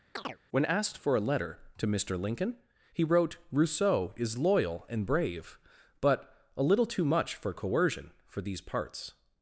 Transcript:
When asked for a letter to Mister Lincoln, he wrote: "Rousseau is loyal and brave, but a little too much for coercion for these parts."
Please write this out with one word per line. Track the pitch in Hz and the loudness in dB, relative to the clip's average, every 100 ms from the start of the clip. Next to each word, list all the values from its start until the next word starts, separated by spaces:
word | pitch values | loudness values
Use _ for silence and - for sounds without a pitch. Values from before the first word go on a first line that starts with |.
| _ - - 113 _ | _ -12 -12 -14 _
When | 131 | 0
asked | 147 180 208 - | 2 0 -2 -4
for | - 123 | 2 2
a | 107 | 2
letter | 143 85 - - - | 0 -2 -8 -18 -4
to | 110 | 0
Mister | 101 - 92 | 0 -2 -2
Lincoln, | 101 120 208 233 _ _ _ | -2 -2 -4 -4 _ _ _
he | - | -2
wrote: | 160 175 170 - - | 2 4 2 -6 -4
"Rousseau | 131 160 - 202 123 90 - | 2 2 2 2 2 -2 -4
is | 117 113 | -4 0
loyal | 165 196 90 85 - | 2 2 0 -4 -6
and | 113 98 | -4 0
brave, | 156 131 82 - - _ - _ _ | 0 0 -4 -12 -20 _ -20 _ _
but | 143 131 - _ _ - | 2 2 -2 _ _ -2
a | |
little | 139 208 233 | 2 4 2
too | - | 0
much | 151 160 - - | 2 2 0 -6
for | 101 | -8
coercion | 90 95 123 175 - 71 _ _ | -4 -2 2 0 -2 -14 _ _
for | - | -8
these | 95 90 | -6 -8
parts." | - 123 71 - - _ _ _ | -6 -6 -6 -10 -16 _ _ _